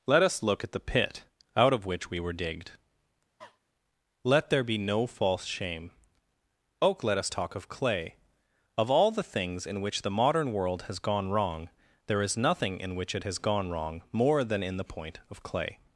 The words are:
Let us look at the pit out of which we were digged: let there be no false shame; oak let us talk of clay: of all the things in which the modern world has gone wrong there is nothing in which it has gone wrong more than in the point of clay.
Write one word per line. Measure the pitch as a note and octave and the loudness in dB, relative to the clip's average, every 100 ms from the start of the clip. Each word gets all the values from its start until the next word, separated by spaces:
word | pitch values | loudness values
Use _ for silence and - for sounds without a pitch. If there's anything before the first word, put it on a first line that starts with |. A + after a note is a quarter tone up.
| - | 6
Let | D3+ | 6
us | F#3 - | 6 2
look | A2 G2 | 0 0
at | - | -2
the | - | -6
pit | - B2+ G#2 - - _ _ | 0 2 2 -4 -18 _ _
out | - B2+ | 4 6
of | B2 | 4
which | F#2+ F2 - | 0 -4 -4
we | F2 | -4
were | F2 | -4
digged: | E2+ E2 E2 - - _ _ _ _ _ _ - _ _ _ _ _ _ _ | -4 -4 -6 -12 -20 _ _ _ _ _ _ -20 _ _ _ _ _ _ _
let | B2 C#3+ - | 4 4 4
there | C#3+ | 0
be | A#2 G#2+ | 2 0
no | G2+ G#2 | 2 0
false | B2 - G2 F#2 | 0 2 2 2
shame; | - - F#2 E2 E2+ _ _ _ _ _ _ _ _ _ | -4 -6 -6 -6 -10 _ _ _ _ _ _ _ _ _
oak | F3 F#3+ | 2 2
let | A2+ G2 | 0 0
us | - | 0
talk | - F2 G2 | -4 -4 -6
of | - | -12
clay: | - C3 F#2+ E2 - _ _ _ _ _ - | -4 -2 -2 -6 -14 _ _ _ _ _ 0
of | A2 | 4
all | C#3+ G#3 | 6 4
the | A3+ | 2
things | - A2 F2+ F2+ - | -4 -4 -2 -4 -6
in | G2 | -4
which | G2+ - | -4 -4
the | G2+ | -2
modern | G2+ C3 D#3+ C#3+ | 2 2 2 0
world | G#2 F2+ F2+ | 0 -2 -2
has | - F#2 | -6 -6
gone | - G#2 F#2+ | -2 0 0
wrong | G#2 G2 D#2+ - _ _ _ - | 0 0 -4 -10 _ _ _ -2
there | G2+ | 0
is | G2+ - | 0 0
nothing | C3+ F3+ G#2+ F#2 | 0 0 -2 -4
in | F#2 | -6
which | F2+ F2+ | -6 -4
it | G2+ | -4
has | G2+ F2+ | -6 -4
gone | A2 G#2 F#2 | 0 0 -2
wrong | E2+ D#2+ E2 - | -4 -4 -8 -8
more | A2+ B2+ D3+ | 0 2 2
than | A#2 G#2 | 0 -2
in | F#2 F#2 | -2 -6
the | |
point | - - D#2+ - _ | -8 -10 -12 -14 _
of | - | -16
clay. | - F2+ D#2+ - _ | -6 -4 -6 -10 _